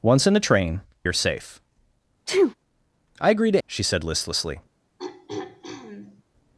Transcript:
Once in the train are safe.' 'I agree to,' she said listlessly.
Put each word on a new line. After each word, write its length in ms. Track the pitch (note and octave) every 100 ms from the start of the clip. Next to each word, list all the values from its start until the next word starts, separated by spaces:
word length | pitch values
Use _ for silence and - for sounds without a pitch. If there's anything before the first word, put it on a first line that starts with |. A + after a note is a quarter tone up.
Once 220 | A2+ C3+
in 80 | G3
the 60 | G#3
train 420 | - G#2 F2 F2 - _ F2
are 60 |
safe.' 460 | F2 - D2+ - - _ _ _ _ _ _ - F#4 D#4 - _ _ _ _ _ _
'I 100 | F3+
agree 220 | G#3+ A3+
to,' 100 | F#3+ -
she 160 | -
said 220 | G2 F2
listlessly. 560 | E2 D#2 - D#2 E2 C#2+ _ _ _ _ - - - G3+ F#3 - - C4+ A3+ G3+ G3+ G3+ _ _ _